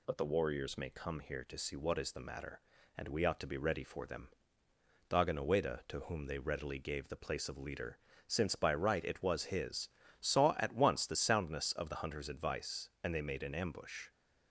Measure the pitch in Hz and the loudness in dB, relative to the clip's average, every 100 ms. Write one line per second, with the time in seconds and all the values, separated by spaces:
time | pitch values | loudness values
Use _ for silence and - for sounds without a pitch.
0 | - 73 73 80 78 71 67 - 67 - | -4 -2 2 2 2 0 -2 -4 -6 -6
1 | 85 78 69 67 65 - - 69 78 82 | -6 -6 -6 -8 -8 -8 -6 -2 0 0
2 | 69 - 64 60 - - _ - - - | -2 -6 -10 -8 -10 -14 _ -20 -16 -10
3 | 85 76 85 78 71 71 76 78 - 71 | -4 2 2 2 -4 0 2 2 0 -6
4 | 65 60 60 _ _ _ _ _ _ _ | -6 -8 -10 _ _ _ _ _ _ _
5 | _ 87 87 76 69 98 67 62 - 71 | _ 4 4 2 4 4 4 -6 -6 -8
6 | - 82 69 71 69 73 73 69 71 71 | -4 -4 -2 -2 0 -2 -2 -4 -2 -4
7 | 69 - - 73 - 67 69 67 60 - | -4 -10 -4 -2 -2 -6 -6 -6 -6 -10
8 | _ - - - 101 - 82 76 101 98 | _ -20 -2 2 2 4 2 4 2 2
9 | - - 92 82 - 92 67 - - _ | -2 0 2 0 0 -2 -2 -6 -10 _
10 | - - - 143 147 - 110 113 131 76 | -20 -6 2 6 6 4 -2 6 6 6
11 | - 80 - 107 82 76 - - 80 - | 0 0 4 4 4 -2 -2 -2 -4 -4
12 | 82 73 71 69 76 64 - - - _ | -4 -4 -8 -4 -2 -2 -4 -10 -10 _
13 | 90 80 73 67 69 73 90 69 - - | -2 -2 -2 -4 -4 -2 -2 -4 -10 -12
14 | - _ _ _ _ | -12 _ _ _ _